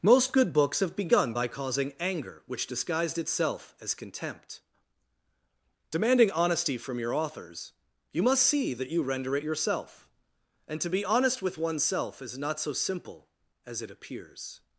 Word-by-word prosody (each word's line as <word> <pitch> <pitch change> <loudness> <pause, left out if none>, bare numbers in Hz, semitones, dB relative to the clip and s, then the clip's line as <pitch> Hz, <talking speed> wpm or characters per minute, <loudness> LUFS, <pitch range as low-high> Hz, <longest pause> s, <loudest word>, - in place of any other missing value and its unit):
Most 250 +6 +7
good 260 -1 +5
books 145 -1 +3
have 190 -4 -1
begun 165 - +3
by 120 0 0
causing 135 +2 -2
anger 175 -5 -4
which 125 -1 -4
disguised 165 +7 -1
itself 165 - -2
as - - 0
contempt. - - -10 1.3
Demanding 230 +5 +5
honesty 170 -4 +1
from 120 +1 -6
your 120 0 -2
authors, 90 - -5 0.4
you 170 - 0
must 255 +3 +6
see 275 - +4
that 130 +1 -6
you 170 0 +1
render 130 0 -2
it 145 - -2
yourself. 155 0 -3 0.6
And 155 0 -6
to 175 - 0
be 190 +3 0
honest 250 +4 +3
with 185 -3 -3
oneself 160 -4 -1
is 130 -1 -8
not 150 +2 -3
so 150 -1 -2
simple 185 +7 -4 0.4
as - - -6
it - - -9
appears. - - -12
160 Hz, 160 wpm, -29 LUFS, 135-190 Hz, 1.3 s, Most